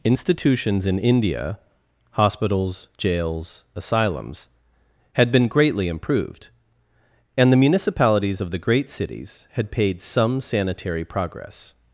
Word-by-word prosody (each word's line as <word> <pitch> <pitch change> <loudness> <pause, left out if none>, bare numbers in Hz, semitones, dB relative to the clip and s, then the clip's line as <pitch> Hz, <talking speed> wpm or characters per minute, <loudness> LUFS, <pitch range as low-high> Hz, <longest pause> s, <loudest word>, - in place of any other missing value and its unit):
Institutions 125 - +1
in 95 0 +1
India 120 -3 +1 0.6
hospitals, 100 -3 0
jails, 85 -6 -3
asylums 110 - -2 0.6
had 120 -1 +4
been 125 -1 +5
greatly 150 -8 +2
improved; 80 -2 -4 0.9
and 125 0 +7
the 130 +1 +7
municipalities 115 - +2
of 95 -3 -5
the 95 - -4
great 120 - +1
cities - - -8
had 110 -3 -4
paid 100 -3 -1
some 120 +4 +1
sanitary 95 -8 -3
progress. 85 0 -8
105 Hz, 110 wpm, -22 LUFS, 95-125 Hz, 0.9 s, and